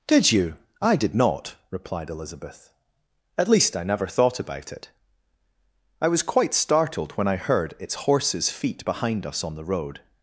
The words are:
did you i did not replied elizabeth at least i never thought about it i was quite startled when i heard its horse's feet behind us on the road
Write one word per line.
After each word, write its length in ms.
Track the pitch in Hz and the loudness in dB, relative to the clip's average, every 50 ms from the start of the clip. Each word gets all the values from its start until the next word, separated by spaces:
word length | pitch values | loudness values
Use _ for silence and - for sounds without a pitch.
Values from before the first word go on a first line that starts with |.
| _ | _
did 240 | - 302 285 185 - | 6 4 6 6 6
you 240 | 117 101 90 80 78 - _ _ _ _ | 4 4 2 0 -4 -10 _ _ _ _
i 140 | 202 226 220 | 2 2 2
did 180 | 147 110 90 73 | 2 2 0 4
not 420 | 113 127 104 73 - - - - _ _ _ | 4 4 4 2 -2 -8 -14 -18 _ _ _
replied 400 | - 92 - - 92 85 80 80 | -10 -10 -8 -6 -6 -6 -6 -8
elizabeth 640 | 80 78 78 76 87 71 82 78 - - - _ _ _ _ _ _ _ _ _ _ _ _ _ _ | -8 -10 -10 -10 -10 -12 -12 -14 -14 -18 -20 _ _ _ _ _ _ _ _ _ _ _ _ _ _
at 100 | - 180 | -2 4
least 300 | 202 233 190 - - - | 4 4 4 4 2 0
i 60 | 90 85 | -4 -2
never 240 | 95 101 98 95 | -2 0 0 -2
thought 320 | 87 - - 127 127 - - | -2 4 4 4 4 2 -2
about 320 | - 78 71 69 71 - | -8 -8 -8 -10 -10 -12
it 180 | - - - - _ _ _ _ _ _ _ _ _ _ _ _ _ _ _ _ _ _ _ _ _ _ | -14 -14 -16 -20 _ _ _ _ _ _ _ _ _ _ _ _ _ _ _ _ _ _ _ _ _ _
i 60 | - | 0
was 160 | 170 170 165 - | 2 2 0 -2
quite 300 | - - 254 - - - | 2 2 2 2 2 0
startled 580 | - - - 156 156 160 151 - - 78 73 - | -2 2 2 2 2 2 0 -2 -6 -6 -6 -4
when 140 | - 101 | -2 0
i 80 | 98 95 | 0 0
heard 400 | 92 - - 135 98 82 76 - - | -2 0 2 2 2 2 -2 -8 -12
its 140 | 92 - - | -10 -10 -10
horse's 560 | - - - 143 139 - - - 87 - - | -4 0 2 2 2 2 -2 -4 -2 -4 -4
feet 380 | - - - 131 - - - | -4 -2 -4 -4 -4 -4 -4
behind 420 | - 90 - - 117 113 104 85 | -4 -4 -2 -2 -2 -2 -2 -4
us 160 | 73 - - - | -6 -8 -6 -6
on 120 | 82 78 | -6 -8
the 100 | 78 78 | -8 -4
road 360 | 82 95 87 76 71 73 - _ _ _ _ | -4 -2 -2 -2 -6 -10 -12 _ _ _ _